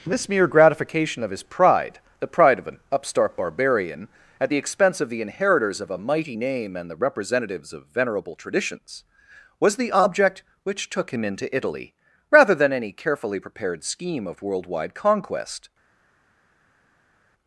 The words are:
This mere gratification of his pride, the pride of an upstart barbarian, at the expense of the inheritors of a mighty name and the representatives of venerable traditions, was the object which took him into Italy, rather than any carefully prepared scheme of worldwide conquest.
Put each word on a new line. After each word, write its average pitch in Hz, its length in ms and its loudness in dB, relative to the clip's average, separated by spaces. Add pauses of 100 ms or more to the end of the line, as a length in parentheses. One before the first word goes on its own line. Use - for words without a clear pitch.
This 214 240 -4
mere 190 200 2
gratification 156 720 4
of 110 80 -4
his 95 140 -10
pride, 113 560 2 (220)
the - 60 -6
pride 139 300 6
of 90 80 -14
an 73 140 -12 (120)
upstart - 460 -2
barbarian, 92 720 -2 (320)
at 135 100 -2
the 147 80 -2
expense 180 460 0
of 135 80 -2
the 117 120 -6
inheritors 110 600 0
of 92 100 -8
a 90 80 -6
mighty 139 380 -4
name 113 420 -6
and 87 140 -10
the 80 60 -12
representatives 101 760 -4
of 71 140 -16
venerable 104 480 -4
traditions, - 680 -8 (540)
was 208 180 2
the 247 140 -2
object 190 520 2 (220)
which 196 260 -6
took 175 240 -4
him 113 100 -2
into 101 300 -6
Italy, 76 400 -6 (340)
rather 269 240 8
than 143 200 4
any 113 200 -4
carefully 113 460 -4
prepared 90 480 -6
scheme 156 420 -6
of 80 140 -12
worldwide 90 520 -6
conquest. - 760 -2 (1800)